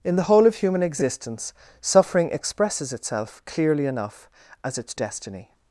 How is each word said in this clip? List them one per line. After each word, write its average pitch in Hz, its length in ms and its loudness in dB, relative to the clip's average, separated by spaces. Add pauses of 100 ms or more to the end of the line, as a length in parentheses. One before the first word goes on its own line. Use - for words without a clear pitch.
In 180 120 0
the 185 80 2
whole 214 260 6
of 220 80 6
human 185 260 0
existence 135 720 -4 (280)
suffering 180 500 4
expresses - 640 -4
itself 110 520 -8
clearly 156 400 0
enough 120 440 -6 (340)
as 131 140 -6
its - 180 -10
destiny. 101 580 -8 (200)